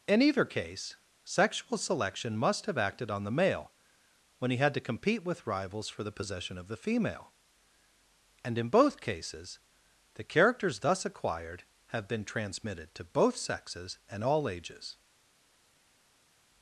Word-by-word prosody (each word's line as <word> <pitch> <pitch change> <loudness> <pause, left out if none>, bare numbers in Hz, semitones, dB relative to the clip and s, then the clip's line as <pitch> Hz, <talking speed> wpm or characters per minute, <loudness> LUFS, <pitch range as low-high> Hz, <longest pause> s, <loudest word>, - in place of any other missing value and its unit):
In 205 +5 +7
either 300 +2 +7
case - - -6 0.3
sexual - - +2
selection 115 -3 -1
must 205 - +2
have 210 - -1
acted 110 +3 -1
on 100 0 -3
the 100 - -4
male - - +2 0.7
when 125 0 0
he 125 - +2
had 145 +2 +5
to 130 - -2
compete 200 - -1
with 175 -8 -5
rivals 100 0 -4
for - - -7
the 105 - -6
possession 100 -2 -6
of 90 0 -13
the 115 - -7
female; 220 - -2 1.1
and 120 -2 -3
in 115 0 0
both 275 - +7
cases - - -7 0.6
the - - -10
characters 235 -6 +5
thus 185 +1 +2
acquired 85 - -5 0.2
have 115 -4 -4
been 110 -2 -3
transmitted 100 -6 -6
to - - -10
both - - +3
sexes 90 +1 -6
and 100 +2 -7
all 145 +1 +3
ages. 85 -4 -10
115 Hz, 150 wpm, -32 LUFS, -, 1.1 s, In